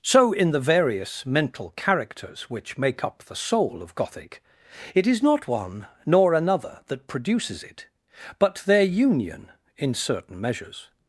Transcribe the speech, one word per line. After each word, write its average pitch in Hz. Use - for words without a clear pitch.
So 247
in 175
the 147
various 131
mental 131
characters -
which -
make 131
up -
the -
soul 151
of 87
Gothic. -
It 185
is 233
not 294
one 101
nor 180
another 165
that 135
produces 135
it; -
but 190
their 202
union 180
in 135
certain 95
measures. -